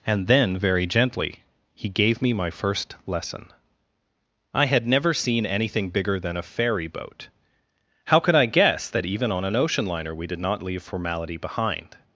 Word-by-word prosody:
And 105 -4 0
then 120 -7 +5
very 95 -2 +1
gently 115 +8 0 0.3
he 105 - -7
gave 110 +4 +2
me 125 -1 +2
my 90 -6 -2
first 95 +3 -3
lesson. - - -6 1.1
I 145 - +4
had 130 -4 +2
never 140 +7 +3
seen 115 -6 0
anything 100 -1 -1
bigger 100 +1 -1
than 85 -1 -5
a 85 - -5
ferry 110 -5 -2
boat. 80 - -12 0.8
How - - +6
could - - +3
I - - +7
guess - - +4
that - - -2
even 105 +5 -2
on 90 0 -2
an 95 +3 -2
ocean 135 +1 +1
liner 80 -3 -5
we 85 +2 -8
did 90 0 -6
not 95 +2 -3
leave 90 -1 -6
formality 85 -3 -5
behind? - - -5
100 Hz, 180 wpm, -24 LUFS, 90-115 Hz, 1.1 s, I